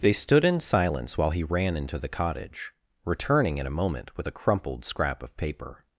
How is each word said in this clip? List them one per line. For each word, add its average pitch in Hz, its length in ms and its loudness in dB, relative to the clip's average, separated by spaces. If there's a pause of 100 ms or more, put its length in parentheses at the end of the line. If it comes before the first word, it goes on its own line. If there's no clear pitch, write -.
They 104 120 6
stood 151 300 4
in 180 160 2
silence 82 560 0
while 78 140 2
he 85 140 0
ran 87 340 0
into 71 220 -4
the 67 80 -6
cottage; - 680 -6 (320)
returning 90 540 2
in 67 80 -4
a - 20 -4
moment 78 480 -2
with 76 100 -6
a 76 60 -6
crumpled 69 540 -2
scrap 71 360 -2
of - 140 -14
paper. 71 480 -8 (140)